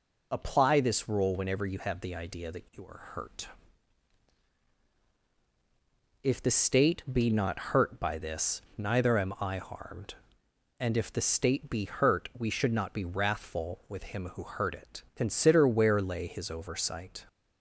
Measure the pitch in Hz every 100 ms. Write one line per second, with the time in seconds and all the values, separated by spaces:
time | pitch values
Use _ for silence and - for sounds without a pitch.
0 | _ _ _ 127 - - 131 151 127 107
1 | - 107 95 92 95 98 98 95 101 92
2 | 92 85 87 87 82 82 - - 87 82
3 | - - - - - - _ _ _ _
4 | _ _ _ _ _ _ _ _ _ _
5 | _ _ _ _ _ _ _ _ _ _
6 | _ _ 139 120 127 - - 131 147 175
7 | - 127 117 107 95 - - 135 120 -
8 | 80 78 78 78 - - - - 101 123
9 | 120 113 95 98 98 95 - - - 87
10 | 98 - _ _ _ _ _ _ 120 113
11 | - - - - 127 139 - 113 98 -
12 | 135 92 - 120 113 - 127 113 95 110
13 | 90 92 101 107 - - 82 92 _ 95
14 | - 98 87 - - - 98 - - -
15 | - - 113 - 156 165 139 113 110 104
16 | 95 85 90 - 85 82 85 82 - 85
17 | 95 - - _ _ _